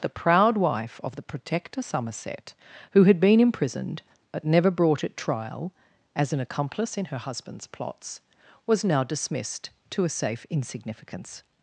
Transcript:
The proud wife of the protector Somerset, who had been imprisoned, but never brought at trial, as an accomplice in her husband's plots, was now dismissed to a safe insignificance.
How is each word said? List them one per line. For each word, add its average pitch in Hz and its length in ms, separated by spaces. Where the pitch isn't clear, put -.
The - 80
proud 202 480
wife 120 460
of - 120
the 139 60
protector - 600
Somerset, - 760
who 196 120
had 185 140
been 208 220
imprisoned, 143 600
but - 140
never 165 260
brought 165 320
at - 140
trial, 120 560
as 147 180
an 139 80
accomplice 147 560
in 190 100
her 131 120
husband's - 480
plots, - 540
was 220 200
now 147 180
dismissed - 680
to 190 140
a 165 40
safe 117 400
insignificance. - 920